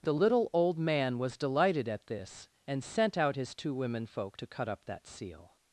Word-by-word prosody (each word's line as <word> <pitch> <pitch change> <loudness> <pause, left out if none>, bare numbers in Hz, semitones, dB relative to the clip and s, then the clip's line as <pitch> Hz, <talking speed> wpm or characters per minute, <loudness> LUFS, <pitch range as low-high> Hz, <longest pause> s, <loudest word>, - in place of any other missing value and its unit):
The 155 -2 +2
little 225 +7 +5
old 170 0 +3
man 140 -6 +2
was 130 -1 -3
delighted 145 0 +3
at 105 -2 -6
this, 100 -4 -10 0.2
and 135 -1 -4
sent 220 - +1
out 145 -3 +3
his 130 -3 -5
two 150 -4 -5
women 120 -3 -3
folk 100 -1 -8
to - - -9
cut - - -6
up - - -7
that - - -11
seal. - - -14
140 Hz, 210 wpm, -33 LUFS, 120-165 Hz, 0.2 s, little